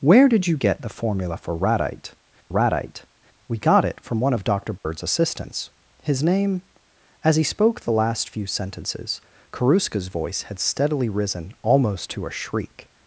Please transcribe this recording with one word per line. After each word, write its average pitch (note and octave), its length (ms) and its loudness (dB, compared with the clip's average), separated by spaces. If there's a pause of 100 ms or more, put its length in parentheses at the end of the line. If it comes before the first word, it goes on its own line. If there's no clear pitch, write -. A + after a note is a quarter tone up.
"Where A3 260 8
did A3+ 200 4
you E3 100 2
get G2+ 240 0
the A#2+ 80 -8
formula F#2+ 480 -2
for - 180 -4
radite F2+ 580 -2 (360)
radite?" G2+ 560 -2 (440)
"We A#2 120 -4
got F3 260 4
it - 160 -4
from A#2+ 180 -4
one C3 140 2
of A2 100 -2
Doctor G2+ 300 -2
Bird's E2 300 -8
assistants. - 680 -4 (340)
His C3+ 200 -2
name F#3+ 400 0 (600)
"As D#3 140 4
he D#3 60 2
spoke A3+ 400 2
the A#2 100 -2
last A2+ 380 0
few G#2 160 -6
sentences, - 720 -8 (320)
Karuska's B2 560 2
voice D#2+ 360 -6
had G2 140 -12
steadily C#3 520 -2
risen G2+ 420 -4 (100)
almost A2+ 500 2
to F#2+ 120 -6
a D#2 60 -6
shriek. - 580 -8 (180)